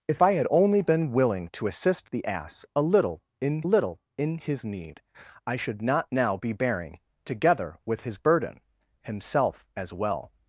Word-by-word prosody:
If 155 Hz, +1 st, -1 dB
I 185 Hz, +2 st, +8 dB
had 180 Hz, -, +1 dB
only 200 Hz, +6 st, +5 dB
been 160 Hz, -5 st, +2 dB
willing 110 Hz, -9 st, +1 dB
to 105 Hz, -, -6 dB
assist 185 Hz, -, +1 dB
the 120 Hz, -, -5 dB
Ass 85 Hz, -4 st, -5 dB
a 145 Hz, -, +3 dB
little 180 Hz, +5 st, +3 dB, 0.2 s
in 150 Hz, +4 st, -1 dB
little 190 Hz, +4 st, +2 dB, 0.2 s
in 160 Hz, +3 st, -2 dB
his 145 Hz, -6 st, -5 dB
need, 90 Hz, -8 st, -9 dB, 0.5 s
I 120 Hz, +1 st, -2 dB
should 120 Hz, -4 st, -4 dB
not 130 Hz, +4 st, +1 dB
now 125 Hz, -6 st, +1 dB
be 115 Hz, +4 st, -4 dB
bearing, 110 Hz, -, -3 dB, 0.2 s
together -, -, +1 dB
with 115 Hz, 0 st, -3 dB
his 115 Hz, -5 st, -6 dB
burden, 160 Hz, +8 st, +2 dB, 0.4 s
himself 105 Hz, -3 st, 0 dB
as -, -, -7 dB
well." -, -, -4 dB
130 Hz, 170 wpm, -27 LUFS, 105-160 Hz, 0.5 s, I